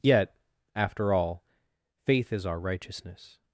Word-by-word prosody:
Yet, - - +6 0.4
after 100 0 +1
all, 85 -2 +1 0.6
faith 130 -4 +4
is 100 -3 -2
our 85 -1 -3
righteousness. 95 0 -8
95 Hz, 120 wpm, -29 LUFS, 90-105 Hz, 0.6 s, Yet